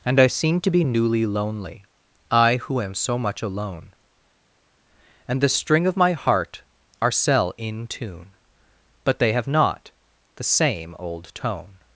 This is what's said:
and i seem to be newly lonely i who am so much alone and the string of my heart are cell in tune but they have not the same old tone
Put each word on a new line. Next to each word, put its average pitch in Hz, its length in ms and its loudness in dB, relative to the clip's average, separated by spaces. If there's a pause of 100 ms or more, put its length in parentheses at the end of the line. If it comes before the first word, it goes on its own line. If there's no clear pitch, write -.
and 131 160 2
i 131 80 8
seem 160 340 0
to 185 100 0
be 170 120 2
newly 113 440 2
lonely 104 580 -4 (480)
i 120 260 4
who 127 220 -4
am 98 140 -4
so 123 240 -2
much 110 240 -4
alone 95 520 -6 (1300)
and 127 140 0
the 135 80 4
string 165 380 2
of 180 100 0
my 180 160 4
heart 104 500 -2 (380)
are 120 100 2
cell 117 460 0
in 110 300 -8
tune 92 480 -10 (720)
but 135 160 0
they 113 140 2
have 120 140 -2
not 139 440 0 (440)
the - 80 -10
same 92 560 0
old 85 340 -8
tone 98 440 -6 (180)